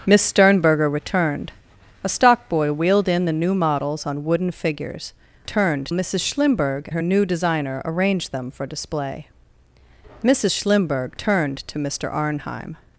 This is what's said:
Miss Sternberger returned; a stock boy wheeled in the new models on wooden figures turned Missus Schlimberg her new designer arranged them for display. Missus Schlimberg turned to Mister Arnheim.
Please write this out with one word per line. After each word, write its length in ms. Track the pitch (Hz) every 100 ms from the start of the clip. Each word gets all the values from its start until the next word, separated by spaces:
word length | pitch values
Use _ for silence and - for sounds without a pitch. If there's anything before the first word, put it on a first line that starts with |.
Miss 200 | - 202
Sternberger 640 | - - 196 196 160 151 151
returned; 600 | 147 - 185 160 143 - - _ _ - _
a 60 | 190
stock 400 | - 247 240 -
boy 240 | 160 147
wheeled 340 | 147 170 202 185
in 180 | 175
the 80 | 175
new 200 | 156 170
models 500 | 196 165 143 143 151 151
on 160 | 143
wooden 260 | 151 170 180
figures 640 | - 165 151 - - - _ _ _
turned 420 | - 214 190 147 139
Missus 280 | 175 180 185
Schlimberg 680 | - - 285 214 139 139 143
her 100 | 165
new 260 | 170 196 196
designer 540 | 175 175 160 139 135 -
arranged 460 | 165 196 190 -
them 180 | 135 127
for 160 | - 139
display. 600 | 147 - 151 139 139 - _ _ _ _ _ _ - - -
Missus 280 | 233 277 196
Schlimberg 640 | - 202 208 165 139 127 -
turned 420 | - 196 147 135 -
to 100 | 151
Mister 320 | 143 - -
Arnheim. 680 | 143 151 147 - 120 - 160 _